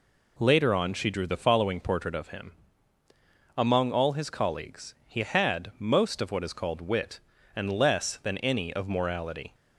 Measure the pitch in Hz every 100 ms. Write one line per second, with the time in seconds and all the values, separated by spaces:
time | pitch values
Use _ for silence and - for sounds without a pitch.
0 | _ _ _ - 120 156 139 98 87 95
1 | 113 98 90 87 123 117 101 90 - 90
2 | 87 80 - 95 92 - _ _ _ _
3 | _ _ _ _ _ - 120 123 127 113
4 | 139 143 151 - 101 76 - - - _
5 | _ 117 107 185 180 - 98 - 104 156
6 | 220 - 107 95 85 - 90 82 87 110
7 | - - _ _ _ - 101 101 151 95
8 | - - 104 95 131 123 85 95 98 95
9 | 87 87 82 78 - _ _